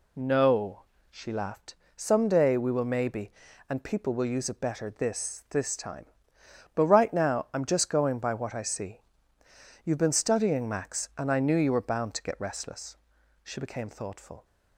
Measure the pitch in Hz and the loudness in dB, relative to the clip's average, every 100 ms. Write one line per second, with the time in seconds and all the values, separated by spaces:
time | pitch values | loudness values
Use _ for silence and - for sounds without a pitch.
0 | _ - 131 135 135 117 101 90 _ _ | _ -8 0 4 6 4 0 -10 _ _
1 | _ - - 110 98 - - - _ - | _ -12 -6 -4 -6 -10 -20 -20 _ -14
2 | - 214 220 180 143 127 123 123 120 123 | 2 4 6 6 6 4 2 0 0 0
3 | 123 110 104 _ - - _ 180 - 208 | -2 -4 -10 _ -20 -20 _ -8 -4 -4
4 | - 120 123 127 123 - 123 110 107 - | -2 -2 0 -2 -4 -4 -6 -4 -10 -4
5 | 123 101 - - _ 147 135 - - - | -4 -2 -8 -10 _ -4 -2 -6 -10 -14
6 | - _ _ _ - - - - 160 202 | -18 _ _ _ -20 -20 -6 0 6 6
7 | 233 175 156 120 - 135 135 180 - 151 | 6 2 2 0 -2 -6 0 0 2 2
8 | 143 123 120 113 117 120 104 - 95 - | 0 0 -2 -2 -4 -6 -6 -6 -8 -12
9 | _ _ _ _ _ - - - - 151 | _ _ _ _ _ -20 -20 -12 -4 2
10 | 160 147 - 220 214 139 117 101 - - | 2 2 2 2 2 0 -2 -4 -6 -10
11 | - - 139 135 139 160 147 123 - 117 | -10 -6 -2 2 4 4 4 2 0 -4
12 | 113 - - - 98 - - - - - | -4 -8 -8 -8 -8 -8 -12 -12 -16 -18
13 | _ _ _ _ - - 135 131 107 - | _ _ _ _ -12 -10 -8 -8 -10 -10
14 | 101 101 - - _ _ _ | -12 -12 -16 -18 _ _ _